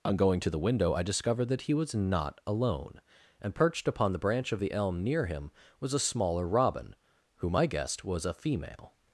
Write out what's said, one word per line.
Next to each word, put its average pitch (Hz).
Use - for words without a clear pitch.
On 104
going 92
to 98
the 80
window 90
I 87
discovered 117
that 127
he 151
was 151
not 95
alone, 104
and 104
perched -
upon 104
the 87
branch 113
of 101
the 98
elm 92
near 143
him 73
was 135
a 139
smaller 87
robin, 85
whom 87
I 151
guessed -
was 87
a 87
female. -